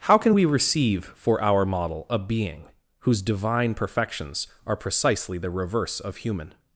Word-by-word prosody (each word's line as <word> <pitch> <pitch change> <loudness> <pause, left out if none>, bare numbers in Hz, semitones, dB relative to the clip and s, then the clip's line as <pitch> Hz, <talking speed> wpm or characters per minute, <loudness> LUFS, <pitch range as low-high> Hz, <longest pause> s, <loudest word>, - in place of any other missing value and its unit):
How 210 - +9
can 220 0 +4
we 200 -3 +6
receive 135 - +3
for 110 +3 -1
our 100 -2 +4
model 85 -4 -4
a 120 -2 0
being, 105 +2 -5 0.3
whose 115 -6 +1
divine 110 +3 0
perfections - - -3 0.2
are - - -1
precisely 90 -1 +1
the 90 - -5
reverse 90 0 -2
of - - -9
human? 95 -9 -6
105 Hz, 160 wpm, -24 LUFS, 95-120 Hz, 0.3 s, How